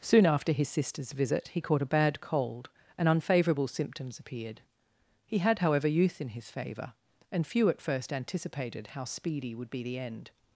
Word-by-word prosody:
Soon 225 -3 +8
after 155 0 +3
his 145 -2 +1
sister's 150 -3 -3
visit 140 -2 -1
he 175 - -3
caught 155 -3 +2
a - - +1
bad 150 +1 +3
cold, 125 -5 -3 0.3
and 170 - +2
unfavourable 165 -3 +4
symptoms 130 -2 -6
appeared. 115 -3 -10 0.6
He 215 - -1
had, 220 +3 +3
however, 155 -4 +3
youth 175 +4 +3
in 145 -4 -5
his 115 -1 -11
favour, - - -8 0.4
and 165 -3 0
few 230 +6 +4
at - - -1
first 135 -3 -3
anticipated 130 - -5
how 130 +3 -8
speedy 135 -3 -5
would 120 0 -9
be 125 +1 -6
the 125 +1 -5
end. 115 -4 -9
145 Hz, 180 wpm, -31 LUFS, 125-165 Hz, 0.6 s, Soon